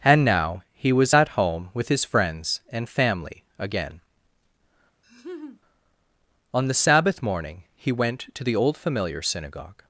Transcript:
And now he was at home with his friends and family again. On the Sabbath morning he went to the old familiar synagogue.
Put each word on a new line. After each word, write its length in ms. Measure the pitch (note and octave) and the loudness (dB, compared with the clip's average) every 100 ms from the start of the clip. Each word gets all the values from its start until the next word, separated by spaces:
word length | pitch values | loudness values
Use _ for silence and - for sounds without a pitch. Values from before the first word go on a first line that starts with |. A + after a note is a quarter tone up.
And 220 | C#3 D3+ | 6 6
now 380 | C3 F#2 D#2+ F#2 _ | 6 2 0 -6 _
he 160 | _ C3 | _ 0
was 240 | B2+ C3 | 2 6
at 160 | D3 D#3 | 4 4
home 400 | - F#2 E2 F#2 | 0 0 -2 -6
with 140 | A#2+ - | -6 -2
his 160 | C#3+ | -2
friends 560 | - A#2 F2+ D#2+ D#2+ - _ | 2 0 0 -4 -6 -8 _
and 180 | A#2 A#2 | -8 -6
family 560 | - B2 F#2+ D#2 - _ - | 0 0 0 -6 -14 _ -10
again. 420 | G2 G2 D2+ D#2 _ _ _ _ _ _ _ _ _ _ _ A#3+ C#4+ E4+ D4+ G#3+ _ _ _ _ _ _ _ _ _ | -6 -4 -6 -12 _ _ _ _ _ _ _ _ _ _ _ -18 -14 -14 -14 -18 _ _ _ _ _ _ _ _ _
On 140 | B2+ C3 | -2 -2
the 80 | |
Sabbath 480 | C3 - D3+ F3+ - | 0 4 4 2 -2
morning 400 | G#2+ F2+ D2+ F2 - _ | -4 -4 -6 -12 -20 _
he 160 | - | -4
went 340 | B2 A#2+ B2 - | 0 -2 -4 -12
to 100 | - | -6
the 100 | B2 | -2
old 220 | A2 B2+ D#3 | 0 0 0
familiar 460 | F3 B2+ F2 D2+ | -4 -2 -4 -4
synagogue. 520 | - - D2+ - E2+ - | -6 -6 -8 -12 -16 -18